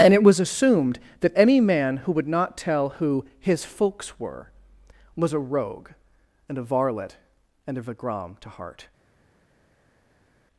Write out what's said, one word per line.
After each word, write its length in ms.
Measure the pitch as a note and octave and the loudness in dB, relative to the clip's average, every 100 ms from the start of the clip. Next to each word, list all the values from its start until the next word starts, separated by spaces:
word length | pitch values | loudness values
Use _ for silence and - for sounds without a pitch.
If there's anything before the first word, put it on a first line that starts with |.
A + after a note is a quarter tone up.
And 140 | G#3 | 8
it 80 | G3+ | 8
was 160 | G3+ F3+ | 6 4
assumed 580 | F3+ - C4+ F#3+ C3 B2 - - | -2 0 2 4 2 -4 -14 -2
that 120 | F3 | 0
any 240 | - A3 C4+ | 4 4 4
man 380 | G#3+ D#3+ C3+ C3 | 4 2 0 -4
who 140 | F#3 | -4
would 160 | D#3 D3 | -4 -2
not 300 | E3 F3+ - | -2 -4 -6
tell 320 | - D3+ C#3 | -4 -2 -2
who 360 | - D3+ C3+ - _ | -4 -2 -2 -6 _
"his 240 | F#3+ E3 | -2 -2
folks" 560 | - - G3+ - - - | -4 -2 -4 -2 -18 -12
were, 320 | G#2 B1+ - - - _ _ - _ | -12 -12 -18 -20 -20 _ _ -20 _
was 160 | - E3 | -4 -2
a 60 | D3+ | -2
rogue 520 | C3 C#3 G#2 - - - _ _ _ _ - | -4 -4 -4 -10 -18 -20 _ _ _ _ -12
and 80 | C3+ | -10
a 60 | |
varlet 540 | A#2+ C3 C3+ G#2+ F#2+ - _ _ _ _ - | -4 -2 -2 -4 -10 -16 _ _ _ _ -12
and 100 | C3 | -10
a 40 | |
vagrom 560 | A#2 A#2 B2+ G#2 F2+ G2+ | -10 -10 -8 -8 -10 -16
to 80 | - | -20
heart. 380 | - F2 - - _ _ _ _ _ _ _ _ _ _ _ _ _ _ _ _ | -16 -16 -16 -20 _ _ _ _ _ _ _ _ _ _ _ _ _ _ _ _